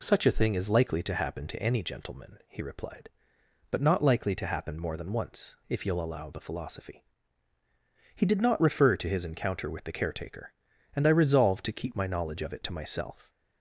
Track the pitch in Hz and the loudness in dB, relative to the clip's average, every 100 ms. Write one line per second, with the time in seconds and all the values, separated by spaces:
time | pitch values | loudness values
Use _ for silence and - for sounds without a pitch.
0 | - 196 - - 110 95 101 110 131 82 | 2 4 4 4 2 2 2 4 4 0
1 | 87 85 - - 73 - 110 123 82 64 | -2 -2 -2 -4 -8 -4 0 0 -2 -8
2 | - 65 55 - _ - 69 - - - | -10 -12 -16 -20 _ -8 -8 -8 -10 -10
3 | - _ _ _ _ _ _ - 151 180 | -20 _ _ _ _ _ _ 0 2 4
4 | 147 120 104 95 87 85 - 78 85 80 | 4 2 0 -2 -2 -4 -6 -6 -6 -6
5 | 82 113 90 - - _ _ 120 101 87 | -4 -4 -4 -10 -16 _ _ -4 -2 -2
6 | 82 78 78 73 - 85 78 - - - | -2 -6 -10 -10 -8 -8 -6 -10 -12 -18
7 | _ _ _ _ _ _ _ _ _ _ | _ _ _ _ _ _ _ _ _ _
8 | _ - 185 202 240 - 156 - 135 95 | _ -2 2 4 2 4 2 6 4 4
9 | 85 92 85 80 95 92 78 80 - - | 0 -2 -2 -4 -4 -4 -6 -8 -10 -4
10 | 82 - - - - _ _ _ _ - | -4 -4 -12 -12 -18 _ _ _ _ 0
11 | 151 156 147 135 110 95 - - - 101 | 4 6 6 6 6 4 -4 -4 -6 -2
12 | 95 90 80 78 76 76 - 85 73 85 | -2 -2 -2 -4 -6 -6 -6 -6 -4 -4
13 | - - _ _ _ _ | -6 -12 _ _ _ _